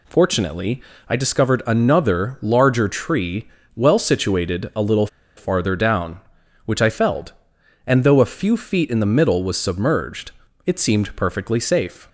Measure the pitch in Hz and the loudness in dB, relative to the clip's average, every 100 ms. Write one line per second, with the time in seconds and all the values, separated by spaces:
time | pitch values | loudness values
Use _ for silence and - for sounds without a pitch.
0 | _ 160 175 - 85 82 92 127 - - | _ 2 2 0 -4 -4 -6 -6 -10 -20
1 | _ 120 135 - 127 123 - 113 120 160 | _ -4 -2 0 2 2 0 2 4 2
2 | 127 87 104 131 107 120 135 120 101 - | 2 0 -2 -6 0 4 4 4 -2 -4
3 | - 156 87 95 - _ _ - 131 214 | -4 -4 -2 -6 -10 _ _ 2 2 2
4 | - 139 - 95 87 87 101 - 107 107 | 0 -2 0 0 0 -4 -4 -4 0 0
5 | 104 _ _ - - 92 92 92 113 101 | 0 _ _ -12 -4 -2 -2 0 0 0
6 | 85 85 _ _ _ _ - 107 113 - | -4 -12 _ _ _ _ -6 0 0 2
7 | 220 71 - _ _ _ _ _ - 127 | -2 -2 -10 _ _ _ _ _ 0 2
8 | 131 139 120 - 196 233 - 185 151 117 | 6 4 4 0 -2 -2 -2 -2 0 0
9 | 101 120 151 90 92 90 - 90 120 127 | 2 2 2 0 -2 -4 -6 -2 -2 -2
10 | 62 - - - _ _ - 180 - 104 | -4 -12 -16 -20 _ _ -6 -4 0 0
11 | 104 - 95 - - 117 - 175 90 - | -2 -4 -4 -4 -4 -4 0 -2 -2 -10
12 | - | -20